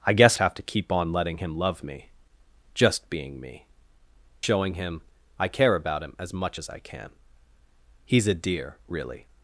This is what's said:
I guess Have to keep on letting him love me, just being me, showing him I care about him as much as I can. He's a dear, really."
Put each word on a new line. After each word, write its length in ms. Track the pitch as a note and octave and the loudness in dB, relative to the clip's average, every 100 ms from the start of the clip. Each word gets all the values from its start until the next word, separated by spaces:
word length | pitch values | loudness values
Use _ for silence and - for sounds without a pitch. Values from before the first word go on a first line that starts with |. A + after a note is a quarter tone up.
I 100 | - | 2
guess 240 | G#2 A#2+ - | 6 6 6
Have 160 | F#2+ | 0
to 80 | - | -2
keep 300 | - A2 - | -4 -4 0
on 200 | F2+ E2 | 0 2
letting 260 | F2 E2+ E2 | 0 -2 -4
him 180 | F2+ D#2+ | -6 -2
love 260 | F#2 E2+ | -2 -4
me, 240 | D2 C#2 - - _ _ _ _ _ | -10 -12 -18 -20 _ _ _ _ _
just 380 | - A2+ - _ | 4 4 4 _
being 300 | E2 C#2 C2+ | -8 -6 -12
me, 240 | B1+ A#1+ _ _ _ _ _ - - _ | -14 -16 _ _ _ _ _ -20 -20 _
showing 340 | - G2+ F#2+ | 0 0 0
him 280 | F2+ F2+ E2 - _ _ - | -4 -6 -8 -12 _ _ -4
I 80 | F#2+ | -4
care 280 | - C3 | 4 4
about 280 | F#2 D#2+ D#2 | 4 0 -4
him 100 | D2+ - | -6 -10
as 140 | F2+ | -8
much 260 | F#2 F2+ - | -4 -4 -6
as 120 | D#2+ | -12
I 100 | - | -14
can. 300 | - C2 - _ - - _ - - _ - - | -14 -14 -16 _ -20 -20 _ -20 -20 _ -20 -20
He's 240 | - B2 G#2 | 0 2 4
a 60 | |
dear, 420 | F2 F#2+ F2 C2+ - - | 0 -2 -4 -6 -16 -8
really." 380 | E2+ B1 A#1+ - _ | -6 -6 -12 -18 _